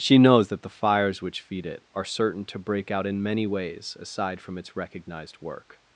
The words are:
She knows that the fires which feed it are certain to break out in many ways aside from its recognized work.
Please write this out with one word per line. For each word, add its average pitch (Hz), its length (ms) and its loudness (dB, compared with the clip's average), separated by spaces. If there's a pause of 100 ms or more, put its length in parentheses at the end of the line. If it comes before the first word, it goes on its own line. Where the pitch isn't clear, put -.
She 135 160 6
knows 127 300 10
that 101 160 -8
the 98 120 -14
fires 104 460 0
which 90 200 -10
feed 92 220 -8
it 82 200 -10 (100)
are 98 100 -6
certain 101 420 -4
to - 120 -14
break 98 320 -4
out 98 160 -2
in 101 160 -4
many 107 240 -2
ways 92 540 -6
aside 92 420 -8
from 92 160 -12
its - 180 -16
recognized 87 680 -12
work. - 400 -14 (140)